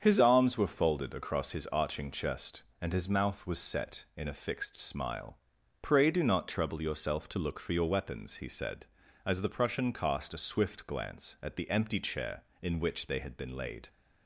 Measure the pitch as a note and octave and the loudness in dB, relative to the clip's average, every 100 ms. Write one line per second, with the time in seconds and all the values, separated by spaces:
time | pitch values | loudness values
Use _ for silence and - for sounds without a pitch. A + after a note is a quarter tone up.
0 | G#3+ A#2+ B2 B2+ B2+ A#2+ G2 - E2 D2 | 6 8 8 8 6 4 0 4 2 4
1 | C2+ - - D2 - E2 - D#2 D2+ - | -4 -6 -2 0 0 -4 0 0 0 -2
2 | C#2+ - D2+ B1+ - - - _ F2 F#2 | -6 -4 -2 -2 -6 -8 -18 _ -2 0
3 | F#2+ G2+ G2+ F#2 - E2 - C#2+ - - | 2 2 2 0 -4 0 0 0 -4 -10
4 | - - D2+ C#2+ - - - - - D2 | -12 -8 -8 -6 -6 -4 -6 -4 -6 -4
5 | B1+ G#1+ G#1 - _ _ _ _ - C#3+ | -4 -6 -10 -16 _ _ _ _ 2 4
6 | D3+ F3 C#3+ F#2 - - D#2+ D#2 D#2 D2+ | 6 4 4 2 2 -2 -2 -2 -2 0
7 | D#2 D2+ - G2+ D2+ - - E2+ E2 F#2+ | 0 -2 -2 -2 -2 -4 -2 0 2 0
8 | E2 A#1 G1+ - - - G#1 - - _ | -2 -10 -8 -8 -6 -4 -4 -6 -16 _
9 | _ _ F#2+ F#2 G2 - A#2+ - B2 A#2+ | _ _ -2 0 0 0 0 0 -2 0
10 | D#2 C#2+ - D#2 - - G2+ - - C#2 | 0 0 -2 -2 -2 2 0 0 -6 -6
11 | G1+ G1+ - - D2+ - - G2+ A2 G2+ | -6 -6 -8 -6 -6 -4 0 0 0 -2
12 | - - A1+ G1+ _ _ F2+ E2+ D#2+ - | -2 -4 -4 -6 _ _ -2 0 0 -2
13 | - C2+ C2+ B1 C2 B1+ B1+ A1 - _ | -4 -4 -4 -8 -8 -6 -8 -10 -16 _
14 | _ _ | _ _